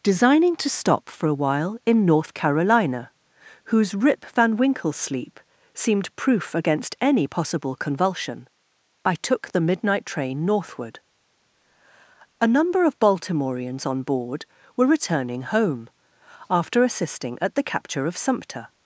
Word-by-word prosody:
Designing 275 - +5
to 290 - -2
stop 260 - 0
for 160 - -2
a - - +2
while 145 +8 -1
in 230 -4 +4
North 155 -1 +3
Carolina, 155 - +2 0.5
whose 220 -4 +2
Rip 265 +9 +2
Van 230 -2 +3
Winkle 255 - +1
sleep 135 -3 -6 0.4
seemed 205 -5 -1
proof 230 - 0
against 160 -2 -1
any 260 - +3
possible 150 -4 -4
convulsion, 180 +8 -3 0.6
I - - +3
took 430 -4 -3
the 180 - +1
midnight 190 +4 0
train 140 -4 -4
northward. 170 - -3 1.4
A 230 - +4
number 335 +9 +3
of 310 -5 +2
Baltimoreans 140 - 0
on 130 -1 -2
board 130 +1 -4 0.3
were 250 +1 +4
returning 140 - 0
home, 150 - -1 0.6
after 180 +7 +2
assisting 155 - -3
at 190 +4 -2
the 280 - 0
capture 145 - -4
of 175 +2 -5
Sumter. 265 +3 -4
180 Hz, 135 wpm, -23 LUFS, 145-230 Hz, 1.4 s, Designing